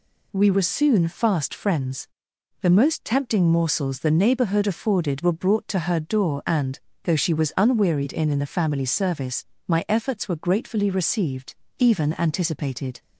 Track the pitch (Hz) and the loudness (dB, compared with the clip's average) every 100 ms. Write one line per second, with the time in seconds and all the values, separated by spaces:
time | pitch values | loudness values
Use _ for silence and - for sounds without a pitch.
0 | _ _ _ 190 202 190 180 - 294 220 | _ _ _ 2 4 4 -2 0 2 4
1 | 165 - 226 180 - - 208 160 131 127 | 2 0 0 0 -2 -4 -2 0 -2 -6
2 | - _ _ _ _ _ 180 180 294 - | -12 _ _ _ _ _ 2 4 4 0
3 | - 254 262 214 170 170 165 - 135 135 | -2 -2 0 0 2 2 0 -2 -4 -2
4 | 156 156 208 254 208 208 202 175 220 190 | 0 2 2 2 0 0 -2 -2 -2 0
5 | 156 139 175 165 180 214 - 190 160 170 | 0 0 -2 0 0 0 -2 -4 -2 -2
6 | 156 214 185 143 - 160 135 131 _ _ | 0 0 0 -2 -2 -2 -2 -6 _ _
7 | - 160 - 156 156 - 220 233 190 147 | -2 0 0 0 0 2 0 2 0 0
8 | 139 - 156 143 143 - 160 143 131 - | -2 -2 0 0 -2 -2 -2 -2 -4 -2
9 | 190 165 131 - - - - 165 - 220 | -2 -2 -6 -8 -12 -16 -2 -2 0 -2
10 | - 240 - 165 175 202 - 214 202 185 | -2 -6 -6 -4 0 -2 0 -2 0 -2
11 | 175 - 160 131 - - - _ 247 202 | -2 -2 -2 -4 -10 -20 -20 _ 2 4
12 | 147 156 165 165 170 151 139 127 131 - | 0 0 -2 -2 -4 -2 -4 -4 -6 -8
13 | _ | _